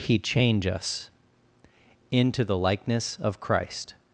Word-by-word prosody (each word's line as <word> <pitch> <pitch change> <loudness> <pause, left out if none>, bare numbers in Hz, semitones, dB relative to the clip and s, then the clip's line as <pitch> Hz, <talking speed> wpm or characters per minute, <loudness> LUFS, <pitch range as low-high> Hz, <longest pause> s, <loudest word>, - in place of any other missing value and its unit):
He 120 - +3
change 110 -1 +3
us 95 0 -3 1.0
into 125 0 +3
the 100 -3 -1
likeness 100 +5 0
of 105 -3 -2
Christ. - - -2
110 Hz, 115 wpm, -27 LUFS, 95-120 Hz, 1.0 s, He